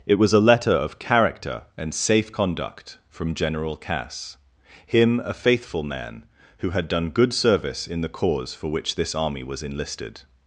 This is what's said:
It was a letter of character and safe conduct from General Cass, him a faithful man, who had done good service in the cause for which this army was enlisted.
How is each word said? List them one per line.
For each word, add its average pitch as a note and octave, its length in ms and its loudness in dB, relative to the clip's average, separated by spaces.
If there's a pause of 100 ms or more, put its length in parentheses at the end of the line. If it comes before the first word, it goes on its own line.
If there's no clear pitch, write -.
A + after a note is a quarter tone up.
It G2+ 100 6
was G2+ 160 4
a G#2+ 60 8
letter A2+ 360 6
of D2+ 220 -2
character D#2 640 0 (160)
and D#2+ 160 -6
safe A2 400 0
conduct E2+ 680 -6 (120)
from E2 240 -6
General D#2 400 -4
Cass, - 640 -8 (500)
him A#2 380 4
a G2 80 -6
faithful A#2+ 500 0
man, A#1+ 400 -8 (360)
who F#2+ 120 -4
had F2+ 160 -2
done E2+ 220 0
good A#2+ 240 2
service E2 520 0
in E2+ 160 -6
the D#2+ 80 -4
cause C#2+ 440 -2
for - 180 -8
which D2+ 260 -4
this D#2+ 200 -4
army D2 280 -4
was C2+ 200 -10
enlisted. C#2+ 580 -10 (240)